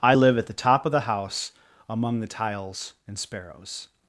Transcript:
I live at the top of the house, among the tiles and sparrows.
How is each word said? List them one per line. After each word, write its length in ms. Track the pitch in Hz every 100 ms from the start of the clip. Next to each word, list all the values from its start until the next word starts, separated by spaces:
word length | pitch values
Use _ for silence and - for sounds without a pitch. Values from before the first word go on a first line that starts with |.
I 120 | 123
live 240 | 131 131 120
at 80 | 110
the 80 |
top 320 | 101 127 135 160
of 60 |
the 100 | 143
house, 500 | 120 104 95 - - _ _ _ -
among 320 | 113 120 117
the 60 | 110
tiles 640 | - 110 104 95 98 - _ -
and 140 | 101
sparrows. 680 | - 101 90 - 85 - - _